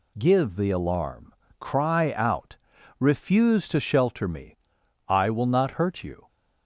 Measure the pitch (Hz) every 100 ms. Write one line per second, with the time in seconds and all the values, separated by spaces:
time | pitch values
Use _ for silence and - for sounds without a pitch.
0 | _ 107 139 190 131 90 101 92 87 90
1 | 71 65 67 _ _ _ - 135 156 165
2 | 156 - 113 87 _ - _ _ - _
3 | 131 143 - 202 233 220 - 151 - 143
4 | 127 - 95 76 - _ _ _ _ _
5 | - 95 98 113 123 127 131 - 175 -
6 | 73 - _ _ _ _